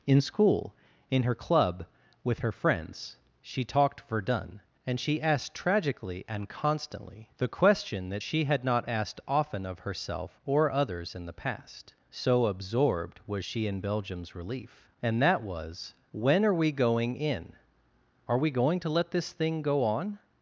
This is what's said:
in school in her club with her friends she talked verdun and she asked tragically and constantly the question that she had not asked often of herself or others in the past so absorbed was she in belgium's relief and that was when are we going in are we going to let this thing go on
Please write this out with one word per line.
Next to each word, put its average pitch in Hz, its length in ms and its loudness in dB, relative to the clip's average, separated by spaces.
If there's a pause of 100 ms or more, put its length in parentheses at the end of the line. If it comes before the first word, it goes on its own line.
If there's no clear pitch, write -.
in 139 120 8
school 139 540 2 (360)
in 131 140 2
her 120 120 2
club 90 500 2 (380)
with 123 160 0
her 117 120 -2
friends - 680 -2 (240)
she - 220 -6
talked 143 460 2
verdun 101 520 -2 (240)
and 127 140 -2
she 143 220 -2
asked 151 320 0
tragically 147 720 -2
and 104 220 -6
constantly - 880 -6
the 127 100 0
question 120 640 2
that 101 140 -4
she 156 240 -2
had 135 180 0
not 123 240 0
asked 110 400 -2
often 139 380 -2
of 92 160 -8
herself 85 640 -6
or 143 260 2
others 101 440 -4
in 87 100 -8
the 85 80 -8
past - 600 -10 (160)
so 123 360 2
absorbed 95 800 0
was 101 180 -4
she 110 220 -2
in 98 140 -2
belgium's 98 560 -4
relief 107 520 -10 (140)
and 113 180 0
that 151 220 4
was 82 540 -8 (160)
when 143 340 4
are 202 80 4
we 160 180 2
going 120 440 2
in 117 380 -4 (760)
are 120 100 2
we 151 140 2
going 135 300 2
to 165 80 -2
let 165 200 0
this 175 220 -2
thing 160 320 -2
go 143 200 2
on 151 360 -2 (220)